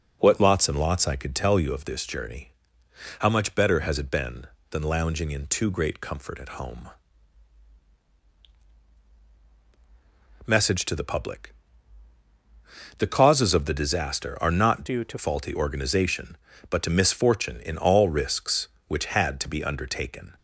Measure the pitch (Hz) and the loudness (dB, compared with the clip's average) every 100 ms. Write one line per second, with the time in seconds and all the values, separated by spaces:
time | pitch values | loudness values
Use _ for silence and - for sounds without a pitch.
0 | _ _ 101 104 98 98 - 73 80 90 | _ _ 4 6 4 4 2 0 0 0
1 | - 69 69 67 98 101 71 67 71 64 | 0 -2 -6 -2 2 2 2 -4 -6 -8
2 | - 64 55 62 - _ _ _ _ - | -8 -8 -8 -12 -16 _ _ _ _ -20
3 | - - 107 110 104 - 101 82 76 71 | -18 -2 2 2 0 0 2 2 0 -4
4 | 69 76 62 60 69 _ _ 82 76 80 | -2 -4 -4 -10 -16 _ _ -6 -2 0
5 | 80 78 78 71 71 - 110 92 78 - | -2 -2 -4 -6 -4 -2 -2 0 -4 -4
6 | - - - - 69 - 64 58 58 - | -10 -10 -10 -12 -14 -10 -10 -12 -16 -20
7 | _ _ _ _ _ _ _ - _ _ | _ _ _ _ _ _ _ -20 _ _
8 | _ _ _ _ _ _ _ _ _ _ | _ _ _ _ _ _ _ _ _ _
9 | _ _ _ _ _ _ _ _ _ - | _ _ _ _ _ _ _ _ _ -20
10 | _ _ _ - - 110 - 90 - 82 | _ _ _ -18 0 2 4 0 -2 -6
11 | - - - - - - _ _ _ - | -4 -4 -6 -12 -16 -20 _ _ _ -20
12 | - _ _ _ _ - _ - - - | -20 _ _ _ _ -20 _ -20 -20 -6
13 | 101 - 139 147 107 87 73 69 73 85 | -2 6 6 8 4 2 0 -2 0 -2
14 | 73 - - - 82 85 113 - - 123 | -2 -6 -8 -2 0 4 2 2 -4 -6
15 | 117 - - 73 76 76 73 71 65 98 | -6 -6 -4 -4 -4 -2 -2 -2 0 2
16 | 92 - - - _ - - 90 - 85 | 0 -2 -10 -20 _ -20 -4 -2 2 4
17 | - - 123 117 - 58 - 78 90 98 | 4 4 2 2 -4 -10 -10 0 6 6
18 | 101 76 69 - - - - _ _ 78 | 6 2 -2 -4 -2 -4 -6 _ _ -4
19 | - 110 78 67 - 76 78 71 71 - | -2 0 -2 -4 -6 -4 -4 -6 -8 -8
20 | 71 - 50 - | -8 -10 -18 -20